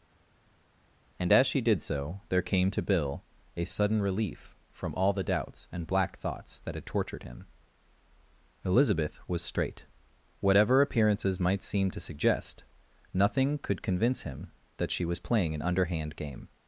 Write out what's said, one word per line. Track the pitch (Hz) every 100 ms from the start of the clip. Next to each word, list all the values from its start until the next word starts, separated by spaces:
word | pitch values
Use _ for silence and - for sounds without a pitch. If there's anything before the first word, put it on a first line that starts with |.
| _ _ _ _ _ _ _ _ _ _ _ _
And | 90
as | 107 135
she | 139
did | 117 98
so | - 71 71 95 -
there | 92
came | - 95 92
to | 101
Bill | 85 92 71 73 _ _ _ -
a |
sudden | 90 - 104 110
relief | 98 95 101 - - - _
from | - 85
all | 82 95
the | 98
doubts | 87 85 - - -
and | 87 82
black | 92 90 -
thoughts | 90 - - -
that | -
had | 80
tortured | - 101 - -
him. | - - 95 - _ _ _ _ _ _ _ _ _ _
Elizabeth | 92 95 131 80 76 - -
was | 87
straight. | - - 80 - - _ _ _ _ _
Whatever | 98 98 107 131
appearances | 139 120 107 104 98 90
might | 87 98
seem | - 101 95
to | -
suggest, | - 76 117 92 - - - - _ _ _
nothing | 92 101 - 135 147
could | - 95
convince | - 90 117 127
him | - 67 90 - _ -
that | 87
she | -
was | 85 87
playing | - 117 82
an | 78
underhand | 87 90 85 82 76
game. | - 73 62 - _